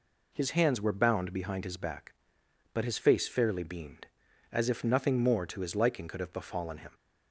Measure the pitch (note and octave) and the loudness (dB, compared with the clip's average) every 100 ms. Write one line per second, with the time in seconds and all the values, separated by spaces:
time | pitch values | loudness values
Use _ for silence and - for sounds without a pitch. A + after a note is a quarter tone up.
0 | _ _ _ - C#3 E3+ E3 A#2 G#2+ G2 | _ _ _ -4 -2 2 2 4 0 2
1 | A#2 G#2 F2+ F#2+ F#2 F#2+ F#2 F2+ F2 D2 | 2 4 0 -4 -4 -4 -4 -6 -6 -8
2 | - _ _ _ _ _ _ A2+ A#2+ - | -14 _ _ _ _ _ _ -4 -2 2
3 | D3 A#2 - - A2+ F#2 D#2+ F2 D2+ - | 4 4 2 0 0 0 -4 -8 -10 -14
4 | - _ _ _ _ A#2 A#2 A#2 A#2 B2+ | -20 _ _ _ _ -2 -2 0 2 2
5 | C#3 B2+ B2 A2 F2 - F2 G#2 A#2+ - | 2 2 4 2 0 -4 -4 2 2 0
6 | E2 F#2 F2+ F#2 - F2+ E2 D2+ - _ | -10 -6 -6 -6 -6 -6 -6 -8 -12 _
7 | _ _ _ | _ _ _